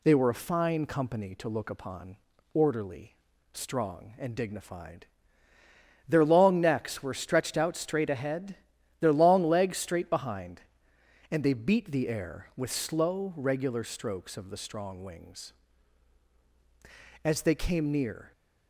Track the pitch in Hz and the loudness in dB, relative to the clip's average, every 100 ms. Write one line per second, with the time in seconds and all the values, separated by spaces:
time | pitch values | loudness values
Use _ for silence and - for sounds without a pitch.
0 | 160 143 123 113 - 170 170 160 151 143 | 6 6 4 0 -4 0 0 0 -2 -4
1 | 127 113 98 95 117 110 104 101 98 90 | -4 -6 -8 -8 -6 -6 -6 -10 -10 -12
2 | 90 95 _ _ _ 160 156 113 98 73 | -14 -18 _ _ _ 2 2 2 -8 -12
3 | - _ _ _ _ - - 135 101 85 | -18 _ _ _ _ -14 -4 -2 -2 -6
4 | - 110 131 117 110 101 - 90 82 87 | -16 -12 -8 -6 -6 -6 -12 -14 -14 -18
5 | - _ _ _ _ _ _ - _ _ | -20 _ _ _ _ _ _ -20 _ _
6 | - 160 151 165 190 180 170 135 - - | 2 4 8 8 8 6 2 2 -4 -10
7 | 135 123 - 165 - 160 165 - - 156 | -8 -8 0 0 2 -2 -2 -4 -4 -2
8 | 147 131 147 165 196 190 _ _ _ _ | 0 -2 -4 -6 -8 -16 _ _ _ _
9 | 160 147 170 190 160 170 190 - - 175 | 2 8 8 8 6 4 2 -2 -4 -4
10 | 175 156 131 98 90 87 _ _ _ _ | -2 -2 -2 -8 -10 -16 _ _ _ _
11 | _ _ _ 160 139 127 117 220 - 139 | _ _ _ 0 0 0 2 0 0 -4
12 | 127 113 85 76 - - 127 - - 160 | -2 -4 -6 -12 -16 -8 -6 -6 -4 0
13 | 165 190 196 160 131 135 135 117 110 - | 0 0 -6 -4 -2 0 -2 -2 -6 -8
14 | 120 95 - - 95 101 - 110 101 92 | -6 -8 -10 -14 -12 -12 -10 -10 -10 -12
15 | 95 82 85 90 - _ _ _ _ _ | -14 -14 -18 -18 -18 _ _ _ _ _
16 | _ _ _ _ _ _ _ _ - - | _ _ _ _ _ _ _ _ -20 -20
17 | - - 156 156 170 151 - 175 147 147 | -20 -4 -2 2 2 2 2 0 0 0
18 | 120 - - _ _ _ | -2 -6 -18 _ _ _